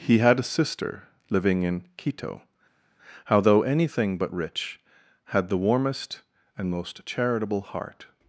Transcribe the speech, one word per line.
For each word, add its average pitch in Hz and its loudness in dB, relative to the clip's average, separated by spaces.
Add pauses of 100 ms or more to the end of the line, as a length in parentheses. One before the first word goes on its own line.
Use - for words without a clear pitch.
He 117 4
had 120 6
a 123 -6
sister - -4 (260)
living 92 2
in 90 -2 (100)
Quito, - -8 (840)
how 107 4
though 104 6
anything 127 0
but 87 -4
rich, - -8 (440)
had 92 0
the 95 0
warmest 127 -2 (340)
and 92 -4
most 87 -8
charitable 110 -4
heart. - -12 (240)